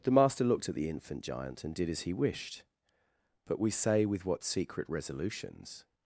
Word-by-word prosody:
The 130 Hz, -, +2 dB
master 135 Hz, 0 st, +8 dB
looked 120 Hz, -, +3 dB
at -, -, -3 dB
the 75 Hz, -, -1 dB
infant 80 Hz, -, -8 dB
giant, 65 Hz, -1 st, -7 dB
and 80 Hz, +1 st, -6 dB
did 90 Hz, 0 st, -1 dB
as 80 Hz, -2 st, -2 dB
he 85 Hz, -, -3 dB
wished, -, -, -2 dB, 0.8 s
but -, -, -2 dB
we 110 Hz, -, +3 dB
say 105 Hz, 0 st, +4 dB
with 100 Hz, -3 st, -1 dB
what 95 Hz, -, -1 dB
secret -, -, -2 dB
resolutions. 65 Hz, -, -6 dB
95 Hz, 190 wpm, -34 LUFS, 75-110 Hz, 0.8 s, master